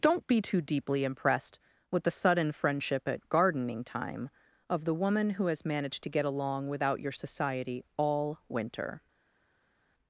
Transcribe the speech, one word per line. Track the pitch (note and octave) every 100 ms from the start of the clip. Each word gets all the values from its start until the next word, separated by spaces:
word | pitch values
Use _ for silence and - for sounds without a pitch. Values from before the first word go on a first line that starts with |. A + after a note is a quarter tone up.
Don't | D4+ F4
be | - A#3
too | - F#3
deeply | D3 C#3+ - C#3
impressed | C3+ C3 C#3+ B2+ - - _ _ _
with | F3+
the | E3+
sudden | - F#3+ F3 D3+
friendship | - D3+ C#3+ - C3+ -
at | B2 _
gardening | D#3+ F#3 D3 B2 A2+
time | B2 A#2+ - - B2+ _ _ _ _
of | E3+ D#3+
the |
woman | D#3+ G3 G#3 G#3+
who | F#3+ F3+
has | D#3 D#3+
managed | D3 C#3+ -
to | -
get | D3
along | C#3+ C#3 C#3 C#3 C#3
without | C#3+ C#3 -
your | C#3
society | - - - C#3+ C3 B2+ B2 - -
all | D3 D3 D3 D#3 _
winter. | A#2+ A2 - - - _ _ _ _ _ _ _ _ _ _